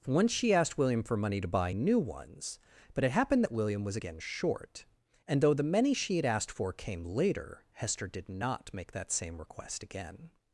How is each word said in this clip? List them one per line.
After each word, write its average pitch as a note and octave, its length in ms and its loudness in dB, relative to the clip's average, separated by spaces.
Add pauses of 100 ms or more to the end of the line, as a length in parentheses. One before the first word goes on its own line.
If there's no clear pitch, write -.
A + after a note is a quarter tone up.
Once F3+ 240 4
she A3+ 220 2
asked F3 240 4
William B2 260 2
for A#2 120 0
money G#2 240 0
to F#2 80 -2
buy F2+ 260 2
new D#3 280 2
ones, D2+ 600 -6 (360)
but C#3 80 2
it B2+ 80 2
happened A#3+ 320 4
that A3 100 2
William G#2+ 320 0
was G2 140 -2
again F2 240 -6
short, - 640 -4 (420)
and C#3 140 2
though D3 140 6
the C#3+ 80 0
many A3+ 320 4
she - 220 -2
had D#3 80 0
asked A2 260 0
for - 220 -2
came E2+ 320 -8
later, C#3 580 -2 (100)
Hester - 340 -6
did F2+ 220 -8
not G#2 440 -6
make F2+ 200 -12
that F2+ 200 -8
same E2+ 260 -6
request - 440 -12
again. F#2+ 480 -12 (240)